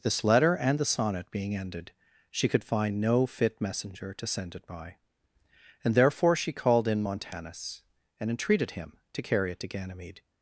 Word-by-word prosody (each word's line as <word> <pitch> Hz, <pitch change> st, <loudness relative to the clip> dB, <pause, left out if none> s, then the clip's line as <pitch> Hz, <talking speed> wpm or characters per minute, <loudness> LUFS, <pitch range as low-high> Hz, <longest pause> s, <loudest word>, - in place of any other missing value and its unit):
This 115 Hz, -3 st, 0 dB
letter 125 Hz, +11 st, +6 dB
and 135 Hz, -1 st, +1 dB
the 150 Hz, -, +1 dB
sonnet 105 Hz, -9 st, 0 dB
being 100 Hz, 0 st, -4 dB
ended, 90 Hz, -3 st, -8 dB, 0.4 s
she -, -, +1 dB
could -, -, +1 dB
find 105 Hz, -2 st, -1 dB
no 120 Hz, +4 st, +3 dB
fit 115 Hz, -3 st, -1 dB
messenger 95 Hz, -2 st, -6 dB
to 115 Hz, -, -9 dB
send 95 Hz, -5 st, -4 dB
it -, -, -13 dB
by, -, -, -13 dB, 0.9 s
and 115 Hz, -, +2 dB
therefore 145 Hz, +8 st, +6 dB
she 165 Hz, -, -2 dB
called 120 Hz, -5 st, +3 dB
in 105 Hz, -1 st, +1 dB
Montanus, 100 Hz, -1 st, -7 dB, 0.4 s
and 110 Hz, -, -4 dB
entreated 210 Hz, -, +1 dB
him 80 Hz, -5 st, -12 dB
to -, -, -6 dB
carry 95 Hz, -2 st, 0 dB
it -, -, -14 dB
to -, -, -7 dB
Ganymede. 95 Hz, -3 st, -10 dB
110 Hz, 180 wpm, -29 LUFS, 95-120 Hz, 0.9 s, letter